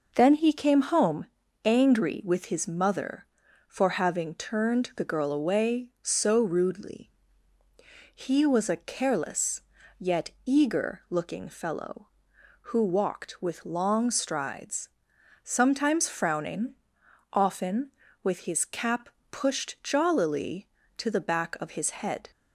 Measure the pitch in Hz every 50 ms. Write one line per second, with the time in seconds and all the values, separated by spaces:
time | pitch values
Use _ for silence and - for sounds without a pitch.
0 | _ _ _ - 240 269 302 302 320 311 294 - - 294 285 277 262 - 339 330
1 | 247 170 147 160 170 _ _ _ _ _ _ _ - 214 226 247 269 269 254 220
2 | 175 156 - - - 180 175 180 - - 185 160 - - 165 175 185 202 190 -
3 | - - - - - _ _ _ _ _ _ _ _ _ - - 196 185 - -
4 | 185 175 175 180 160 170 175 - - - 220 214 220 226 240 247 247 - - -
5 | 151 - - 156 147 143 147 147 151 175 196 214 220 233 240 247 247 240 _ _
6 | _ - - - - 208 214 233 233 185 165 175 180 185 185 196 - - - -
7 | - _ _ _ _ _ _ _ _ _ _ _ _ _ _ - _ - - -
8 | - - _ - - - 262 277 302 294 262 220 - - 170 - _ - - -
9 | 262 269 240 175 - - - - - - - - _ _ _ _ - - _ _
10 | 185 180 175 165 - - _ _ _ 254 262 294 302 226 185 151 - - - -
11 | _ _ 180 170 170 - 170 180 - 160 - - - 170 - - 50 - - -
12 | 208 _ _ _ _ _ _ _ - - _ _ _ - - 233 220 185 170 202
13 | 202 151 - - - - - - - 180 160 - - 175 165 175 185 196 214 220
14 | 240 240 220 - - - 165 147 139 131 - - - - - - - _ _ _
15 | _ _ _ _ _ _ _ _ _ - - - 247 269 277 - 285 285 311 330
16 | 320 - - - - 170 156 151 151 175 - 175 233 277 - _ _ _ _ _
17 | _ _ - _ _ _ - 208 196 190 - - 190 185 190 233 285 269 _ _
18 | _ _ _ _ _ 190 180 - - 185 170 - - _ - - - 233 233 240
19 | 240 - _ _ _ _ - - - 277 269 - - - - _ - - - 285
20 | 320 359 330 262 175 156 147 143 - 90 160 190 - _ _ _ _ _ _ -
21 | - 233 208 196 151 - 170 165 165 - - - - 156 - 165 151 - - -
22 | - 196 135 - - - _ _ _ _